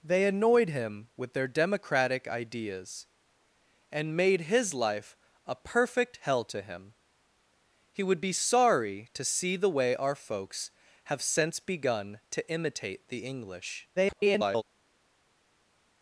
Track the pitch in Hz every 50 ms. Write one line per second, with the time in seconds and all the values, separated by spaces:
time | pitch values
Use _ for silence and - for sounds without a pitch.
0 | - 156 180 185 196 202 196 196 214 233 240 240 233 170 147 135 117 107 104 104
1 | 113 _ _ - 127 123 - 139 131 131 120 151 160 185 202 196 - - 147 135
2 | 131 123 131 131 - 117 113 120 120 110 117 117 110 104 95 92 95 - - -
3 | - _ _ _ _ _ _ _ _ _ _ _ _ _ _ _ _ _ - 151
4 | 151 156 156 170 185 190 196 180 165 147 214 254 247 185 147 127 117 107 104 107
5 | - - - _ _ _ _ _ _ - 127 - _ - - 240 247 240 - 247
6 | 247 - - - - 147 135 123 110 - - 104 95 101 87 90 95 101 - _
7 | _ _ _ _ _ _ _ _ _ _ _ _ _ _ _ _ _ _ _ -
8 | 196 185 190 160 170 190 180 - - - - 247 247 240 196 135 113 101 98 101
9 | 113 - _ - 131 - - - - 180 185 185 196 196 160 139 127 123 127 -
10 | 135 139 143 - - - 110 98 95 - - - - - _ _ _ _ _ _
11 | _ - 147 127 - - - 160 151 165 - - _ - 185 156 135 131 117 107
12 | 101 101 104 107 _ _ - 165 - - 160 165 165 151 - - - 101 95 -
13 | _ _ 127 117 95 127 135 131 113 95 92 87 - - - - - _ _ 185
14 | 190 196 - _ 208 202 202 208 214 - 196 113 - _ _ _ _ _ _ _
15 | _ _ _ _ _ _ _ _ _ _ _ _ _ _ _ _ _ _ _ _